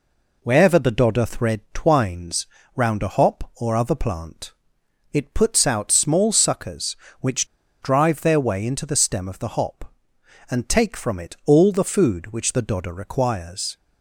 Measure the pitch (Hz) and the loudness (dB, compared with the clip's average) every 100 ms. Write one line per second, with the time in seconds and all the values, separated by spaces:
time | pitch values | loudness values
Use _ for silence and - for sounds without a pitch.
0 | _ _ _ _ 120 131 185 165 127 107 | _ _ _ _ 2 6 6 6 2 2
1 | 120 110 113 - 117 107 _ - 165 147 | 2 2 -2 -2 -2 -2 _ -2 2 2
2 | 101 87 85 - - _ _ - 117 104 | 2 -6 -8 -8 -10 _ _ -2 -2 0
3 | 101 - 165 - - - 117 113 120 151 | -2 2 2 0 -14 -8 -2 -2 -2 -2
4 | - 82 80 - - _ _ _ _ _ | -2 -4 -10 -16 -20 _ _ _ _ _
5 | _ 151 - - 220 - 147 110 - - | _ -6 -4 0 0 2 0 -2 0 -2
6 | - 165 220 - - - - 78 - - | 2 2 2 2 0 -2 -8 -10 -10 -10
7 | - _ 127 131 - _ _ _ - - | -20 _ -6 -4 -8 _ _ _ 0 2
8 | 160 156 160 156 123 95 113 135 143 147 | 2 2 2 2 0 -2 -4 -6 -4 0
9 | - 104 95 - 113 - 107 _ - _ | 0 -2 -8 -8 -6 -4 -6 _ -18 _
10 | _ _ _ - - 123 - 220 226 - | _ _ _ -20 -6 -6 0 0 0 -4
11 | 123 117 85 - - 147 196 196 - - | -8 -8 -12 -8 4 6 6 2 -2 2
12 | 151 87 95 113 - 127 107 92 90 87 | 2 0 -8 -6 -2 -2 -2 -6 -6 -12
13 | 98 - 123 104 85 90 - - _ _ | -8 -2 -2 -2 -8 -10 -10 -10 _ _